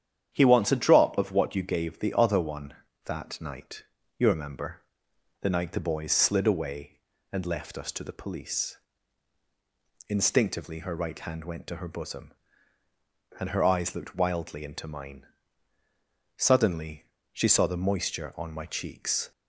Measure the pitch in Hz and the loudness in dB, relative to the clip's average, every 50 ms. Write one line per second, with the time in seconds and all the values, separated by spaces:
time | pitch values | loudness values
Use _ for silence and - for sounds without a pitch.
0 | _ _ _ _ _ _ _ - 139 127 123 120 104 - 139 120 - - 131 120 | _ _ _ _ _ _ _ 6 8 8 8 8 6 2 0 2 6 8 8 8
1 | 87 - - - 98 - 95 98 92 - - 98 90 - 90 85 85 82 - - | 8 6 2 -2 -2 2 2 2 2 2 0 -4 -2 0 -2 -2 -2 -2 -4 -2
2 | - 110 113 - 117 104 104 95 82 76 76 73 73 71 - - _ _ _ _ | -4 0 4 4 4 6 4 2 0 0 -4 -6 -8 -10 -14 -18 _ _ _ _
3 | _ - 82 78 69 - - - 80 76 65 65 - _ - - - _ _ _ | _ -6 -6 -6 -6 -10 -12 -10 -8 -8 -8 -10 -14 _ -18 -18 -18 _ _ _
4 | _ _ _ _ 120 110 92 78 73 71 71 69 73 78 82 - _ _ _ _ | _ _ _ _ 4 4 4 2 -4 -8 -6 -6 -8 -8 -8 -12 _ _ _ _
5 | _ _ _ _ _ _ _ _ - 95 90 87 90 85 - 104 80 85 80 78 | _ _ _ _ _ _ _ _ -2 0 0 0 -2 -2 -4 -4 -2 -2 -2 -2
6 | 78 76 - - - - 101 98 98 110 98 80 78 71 71 73 71 - _ _ | -2 -2 0 0 0 2 2 2 2 2 0 0 -2 -6 -6 -8 -10 -14 _ _
7 | _ _ _ _ _ _ - 95 82 87 85 76 - - - - 67 - - - | _ _ _ _ _ _ -6 -6 -4 -2 -4 -4 -6 -10 -10 -10 -10 -8 -8 -8
8 | - - - - - 98 90 76 73 - - - - - - _ _ _ _ _ | -10 -10 -10 -10 -8 -8 -8 -8 -8 -6 -6 -6 -6 -6 -10 _ _ _ _ _
9 | _ _ _ _ _ _ _ _ _ _ _ _ _ _ _ _ _ _ _ _ | _ _ _ _ _ _ _ _ _ _ _ _ _ _ _ _ _ _ _ _
10 | - - 104 101 - - - 131 113 95 - - 76 - 80 80 85 92 85 82 | -6 -2 -2 0 0 4 4 2 2 2 -2 -6 -8 -8 -8 -8 -6 -6 -4 -4
11 | 85 82 82 - - 85 80 82 76 85 82 80 - - 87 80 87 82 82 85 | -4 -6 -6 -8 -8 -8 -8 -6 -6 -8 -8 -8 -8 -10 -8 -8 -8 -8 -8 -8
12 | 78 - - 67 67 69 _ _ _ _ _ _ _ _ _ _ _ _ _ _ | -8 -8 -10 -12 -14 -16 _ _ _ _ _ _ _ _ _ _ _ _ _ _
13 | _ _ _ _ _ _ - - 92 90 98 101 78 92 92 90 87 - - 87 | _ _ _ _ _ _ -8 -8 -6 -2 0 2 4 4 4 2 0 -4 -6 -8
14 | - - - 87 90 90 90 85 82 - - 76 76 73 78 - - 80 76 73 | -10 -8 -2 0 0 0 0 -2 -4 -6 -10 -10 -10 -10 -10 -10 -10 -10 -10 -10
15 | 69 69 69 67 - _ _ _ _ _ _ _ _ _ _ _ _ _ _ _ | -10 -12 -14 -16 -20 _ _ _ _ _ _ _ _ _ _ _ _ _ _ _
16 | _ _ _ _ _ _ _ - - - 131 127 113 98 87 80 80 78 78 - | _ _ _ _ _ _ _ -4 4 4 6 6 6 2 2 -2 -6 -8 -10 -14
17 | _ _ _ _ _ _ _ - - 107 - - 92 82 90 87 92 95 101 90 | _ _ _ _ _ _ _ 0 2 4 4 4 4 2 2 0 0 0 0 0
18 | - - - - 80 76 - - 82 82 78 78 78 80 - - - 80 - - | -2 -6 -6 -6 -10 -10 -8 -8 -8 -8 -8 -8 -8 -8 -8 -8 -8 -8 -12 -8
19 | _ - - - - - _ _ _ | _ -4 -4 -4 -6 -8 _ _ _